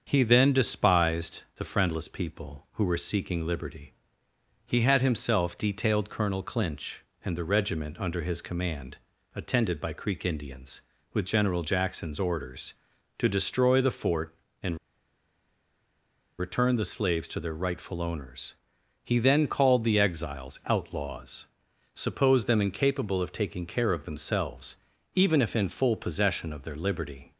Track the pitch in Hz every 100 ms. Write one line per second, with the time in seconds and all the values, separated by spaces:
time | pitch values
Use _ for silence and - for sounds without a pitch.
0 | - 143 110 123 135 131 117 - 101 90
1 | 82 82 82 - - _ - 104 92 80
2 | - - 82 - 69 71 _ - 95 85
3 | - 104 - 87 80 82 78 76 71 _
4 | _ _ _ _ _ _ _ 120 120 135
5 | 131 117 - 104 87 - 107 98 107 107
6 | 104 - 104 95 92 120 90 73 - -
7 | _ _ 101 85 82 104 101 80 76 -
8 | 92 85 80 82 - 87 90 76 65 -
9 | _ _ _ 104 87 123 104 78 82 78
10 | - 92 90 76 71 65 65 - _ _
11 | _ - 95 110 104 90 82 92 92 -
12 | 82 76 90 82 65 65 - - _ _
13 | _ - 117 95 - - 127 131 127 -
14 | 98 82 82 _ _ _ 95 82 _ _
15 | _ _ _ _ _ _ _ _ _ _
16 | _ _ _ - 87 - 123 120 104 -
17 | 98 82 - 98 82 80 90 87 - 85
18 | 85 82 65 - - - _ _ _ _
19 | - 120 120 147 147 - 135 127 113 104
20 | 104 80 78 71 65 - - 107 82 82
21 | 71 62 - - - _ _ _ _ -
22 | - - 135 131 - 110 98 - 139 139
23 | 104 95 87 - 98 87 85 - 117 85
24 | 87 76 - 101 78 - - - _ _
25 | _ - 185 156 117 117 95 - 131 110
26 | - 80 101 - 80 76 78 76 92 82
27 | 73 69 69